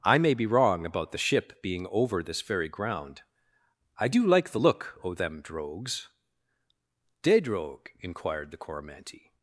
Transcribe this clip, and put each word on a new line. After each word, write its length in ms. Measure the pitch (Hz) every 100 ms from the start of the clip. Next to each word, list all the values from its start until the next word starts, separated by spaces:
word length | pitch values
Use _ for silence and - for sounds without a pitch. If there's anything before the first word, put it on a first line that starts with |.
"I 140 | 98 139
may 160 | 165
be 120 | 123
wrong 400 | 110 120 120 87
about 260 | 82 87 80
the 60 | -
ship 440 | - 139 - -
being 260 | 95 90 90
over 320 | 98 123 95
this 180 | 85 82
very 280 | - 98 80
ground. 520 | - 107 85 71 69 _ _ _ _ _ _ _ -
I 80 | 110
do 180 | 233
like 240 | 214 180 175
the 100 | -
look 420 | 170 - - -
o' 100 | 92
them 280 | 87 85 78
drogues." 680 | 76 80 73 82 123 - - _ _ _ _ _ _ _ _ _ _ _
"De 200 | 160 220
drogue?" 480 | 139 98 73 65 - _
inquired 520 | 90 87 85 78 73
the 60 | 78
Coromantee. 720 | - 76 73 69 - - _ _